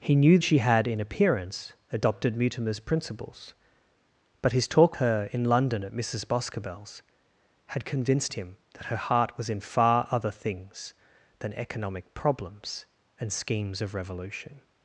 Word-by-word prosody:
He 145 Hz, -, +4 dB
knew 155 Hz, +6 st, +9 dB
she 160 Hz, -4 st, +5 dB
had 115 Hz, -2 st, +4 dB
in 110 Hz, -2 st, -2 dB
appearance 105 Hz, -, 0 dB, 0.2 s
adopted 110 Hz, +3 st, 0 dB
Mutimer's 115 Hz, -3 st, -1 dB
principles, 140 Hz, -2 st, -5 dB, 0.9 s
but 130 Hz, -2 st, +1 dB
his 125 Hz, -4 st, +3 dB
talk 165 Hz, +2 st, +6 dB
her 110 Hz, -6 st, +1 dB
in 120 Hz, -1 st, -1 dB
London 120 Hz, -3 st, +2 dB
at 95 Hz, -, -9 dB
Missus 115 Hz, -2 st, -4 dB
Boscobel's 105 Hz, -5 st, -5 dB, 0.6 s
had -, -, -6 dB
convinced 135 Hz, 0 st, 0 dB
him 95 Hz, -4 st, -10 dB, 0.2 s
that -, -, -13 dB
her -, -, -3 dB
heart 120 Hz, -1 st, +1 dB
was 120 Hz, -1 st, -6 dB
in 105 Hz, -2 st, -3 dB
far 115 Hz, +3 st, +3 dB
other 115 Hz, -4 st, -1 dB
things 100 Hz, -2 st, -8 dB, 0.5 s
than 105 Hz, -, -6 dB
economic 105 Hz, -6 st, -8 dB
problems 130 Hz, -8 st, -4 dB, 0.3 s
and 115 Hz, -, -5 dB
schemes 100 Hz, 0 st, -3 dB
of 105 Hz, -1 st, -5 dB
revolution. 100 Hz, -, -9 dB
115 Hz, 145 wpm, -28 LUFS, 105-125 Hz, 0.9 s, knew